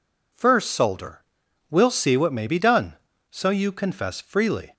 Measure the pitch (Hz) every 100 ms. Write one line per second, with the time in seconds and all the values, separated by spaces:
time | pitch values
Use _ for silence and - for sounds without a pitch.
0 | _ _ _ _ 240 240 - - 113 95
1 | 90 - _ _ _ _ _ 156 247 -
2 | 147 127 165 123 110 175 220 233 92 -
3 | _ _ _ - 190 202 202 190 190 -
4 | 95 - - 196 220 110 -